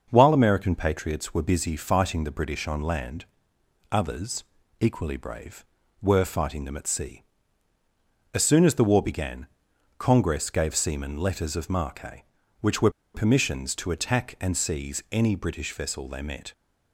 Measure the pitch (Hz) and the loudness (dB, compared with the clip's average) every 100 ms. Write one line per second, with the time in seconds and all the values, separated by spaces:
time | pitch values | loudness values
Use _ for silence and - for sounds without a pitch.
0 | _ 117 143 151 113 98 98 85 80 78 | _ 8 8 8 6 6 2 0 0 -2
1 | 82 76 - 87 78 87 85 78 - 95 | -4 -6 -4 -4 0 0 0 -6 0 2
2 | 95 82 76 73 73 73 - 76 78 80 | 2 -2 -4 -4 -6 -6 -6 -4 -4 -4
3 | 62 78 - _ _ _ _ _ _ 104 | -6 -12 -16 _ _ _ _ _ _ -4
4 | 82 62 110 - _ _ _ _ 117 - | -2 -6 -8 -10 _ _ _ _ -2 -2
5 | 80 67 - 57 - - _ _ _ _ | -6 -6 -10 -12 -14 -20 _ _ _ _
6 | 98 95 92 - 76 78 67 71 - - | 2 4 2 -2 -4 -4 -8 -8 -6 -6
7 | 65 65 _ _ _ _ _ _ _ _ | -8 -14 _ _ _ _ _ _ _ _
8 | _ _ _ 101 - 151 175 - 107 101 | _ _ _ -2 4 6 6 6 4 4
9 | 87 78 69 62 67 _ _ _ _ _ | 4 -6 -8 -8 -16 _ _ _ _ _
10 | - 127 90 73 - - 80 - - 73 | 2 4 4 -2 -2 -2 -2 -2 -4 -4
11 | 69 73 95 87 82 85 - 92 69 - | -6 -4 -4 -4 -6 -6 -4 -4 -4 -8
12 | - - _ _ _ _ - - 107 - | -16 -18 _ _ _ _ -2 2 0 0
13 | _ - 107 135 - 67 67 - 92 80 | _ -2 2 2 2 -4 -6 -6 -6 -4
14 | - 104 - - 92 85 - 76 69 - | -2 -2 -2 -6 -4 -2 -4 -4 -6 -10
15 | - 110 113 95 90 78 78 - 71 - | -4 0 0 0 -4 -6 -10 -8 -8 -8
16 | 65 67 73 67 - _ _ _ _ | -10 -10 -8 -10 -14 _ _ _ _